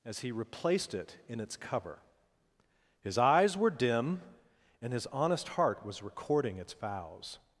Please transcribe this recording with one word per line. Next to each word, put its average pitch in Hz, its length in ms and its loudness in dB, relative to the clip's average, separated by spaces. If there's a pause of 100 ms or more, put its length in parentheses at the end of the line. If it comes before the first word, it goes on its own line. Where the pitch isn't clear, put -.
As 113 160 -8
he 127 120 -4
replaced 165 640 0
it 90 240 -8 (100)
in 117 120 -6
its - 180 -8
cover 87 420 -4 (1000)
his 98 160 -2
eyes 170 400 6
were 214 140 4
dim, 127 500 2 (580)
and 120 140 -6
his 120 140 -4
honest 156 420 0
heart 143 340 2
was 104 200 -8
recording 113 560 -2
its 90 140 -12
vows. 92 640 -10 (200)